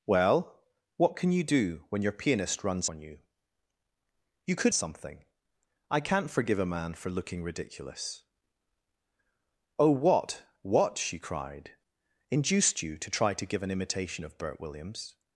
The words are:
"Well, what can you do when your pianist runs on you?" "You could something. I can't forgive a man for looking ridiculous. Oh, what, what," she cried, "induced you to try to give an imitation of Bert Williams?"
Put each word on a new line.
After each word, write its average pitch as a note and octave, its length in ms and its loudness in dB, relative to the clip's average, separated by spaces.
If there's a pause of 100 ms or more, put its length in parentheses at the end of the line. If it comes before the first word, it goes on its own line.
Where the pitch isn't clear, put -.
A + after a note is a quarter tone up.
"Well, G#2 580 4 (340)
what F3 180 4
can F3+ 160 2
you F3+ 120 2
do A2 460 2
when G2+ 120 0
your G2+ 100 2
pianist G#2+ 520 0
runs F#2 260 0
on D#2+ 120 -6
you?" D2+ 200 -16 (1300)
"You F3+ 100 0
could - 200 2
something. D2+ 520 -6 (680)
I D3 100 2
can't F#3+ 300 0
forgive A2 280 0
a F#2+ 80 0
man E2+ 280 -4
for - 160 -8
looking F2+ 320 -6
ridiculous. - 840 -10 (1500)
Oh, D3 120 8
what, C#3+ 540 2 (180)
what," A#2+ 360 2
she - 200 -6
cried, C#2+ 540 -8 (580)
"induced F#3+ 520 2
you D#2 160 -6
to - 120 -10
try G#2 240 2
to G2 120 -6
give F#2+ 160 -4
an F#2+ 80 -4
imitation F#2+ 540 -4
of D#2 140 -14
Bert D#2 220 -6
Williams?" D#2+ 560 -12 (200)